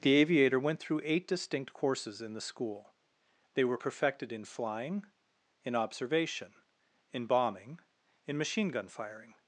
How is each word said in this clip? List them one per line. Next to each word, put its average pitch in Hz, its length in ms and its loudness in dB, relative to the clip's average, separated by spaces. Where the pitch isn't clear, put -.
The 135 140 6
aviator 143 440 6
went 151 200 0
through - 240 -2
eight 160 240 0
distinct 147 460 -4
courses 117 480 -2
in 110 120 -10
the 107 80 -8
school. 104 520 -8
They 135 100 2
were 123 140 2
perfected 135 560 -2
in 107 140 -8
flying, 123 600 -6
in 120 100 -2
observation, 123 760 -2
in 120 160 -6
bombing, 120 540 0
in 147 120 -6
machine 175 320 0
gun 110 180 -4
firing. 110 480 -14